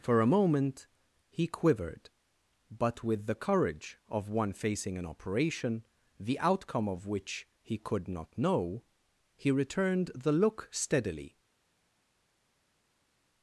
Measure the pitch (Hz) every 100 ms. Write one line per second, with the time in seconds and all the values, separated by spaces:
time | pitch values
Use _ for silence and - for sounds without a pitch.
0 | - 117 113 196 190 143 139 - - _
1 | _ _ _ - 165 - 165 110 85 -
2 | - _ _ _ _ _ _ 110 117 -
3 | 113 110 107 110 - 196 113 78 - -
4 | _ 110 101 110 104 92 110 104 104 92
5 | 87 78 - 104 160 - 127 113 - _
6 | _ _ 101 135 165 196 - 127 104 90
7 | 98 104 - - - _ - 110 - 104
8 | 87 90 78 - 160 160 87 107 _ _
9 | _ _ _ _ 143 135 135 - 190 185
10 | 175 - 151 147 214 220 - - - 151
11 | 104 78 71 _ _ _ _ _ _ _
12 | _ _ _ _ _ _ _ _ _ _
13 | _ _ _ _